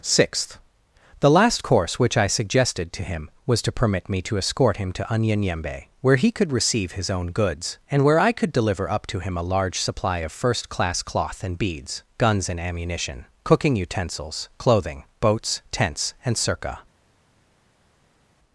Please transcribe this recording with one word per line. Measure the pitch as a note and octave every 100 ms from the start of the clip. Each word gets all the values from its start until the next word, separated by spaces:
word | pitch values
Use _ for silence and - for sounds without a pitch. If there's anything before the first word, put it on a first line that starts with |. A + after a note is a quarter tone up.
Sixth. | - - A2+ - - - _ _ _ _ _ -
The | C#3+
last | D#3+ A#3 -
course | - A2+ E2+ -
which | A#2+ -
I | G2+
suggested | - G#2 B2+ B2+ - E2
to | -
him, | F2+ E2 D2+ _
was | - A#2
to | -
permit | - A2 F#2+ -
me | F#2+
to | - G2+
escort | - - B2 G2
him | F#2+
to | - G2
Unyanyembe, | A2 A2 G#2+ G2 D#2+ D2+ C#2 - _
where | B2+
he | C3 G#3+
could | - F3+
receive | B2 - A#2 F#2
his | - F2+
own | F#2 F2
goods, | F2 G2+ D2 - - _
and | C#3+
where | C#3 D#3
I | G3+
could | A#3 G#3
deliver | C#3+ G#2+ G2 F2
up | G#2 -
to | F#2+
him | F#2 F2
a |
large | F2 F#2+ F#2+ -
supply | - - G2 F2
of | D#2+
first | - B2 A#2 -
class | - F#2 F2
cloth | - G2 D#2 -
and | F#2+ F2
beads, | G2+ D2+ - - _ -
guns | A#2 G#2 F#2
and | E2+
ammunition, | F2 F2 E2+ F2 - B1+ - _
cooking | - D#3+ D#3
utensils, | A2+ F2+ - F2 - D2+ - - _
clothing, | - A2 E2 C#2+ - _
boats, | A2 A2+ - - _
tents, | - F#2+ D2 - -
and | B2 A2+
circa. | - F2 C#2+ - _ _ _ _ _ _ _ _ _ _ _ _ _ _ _ _ _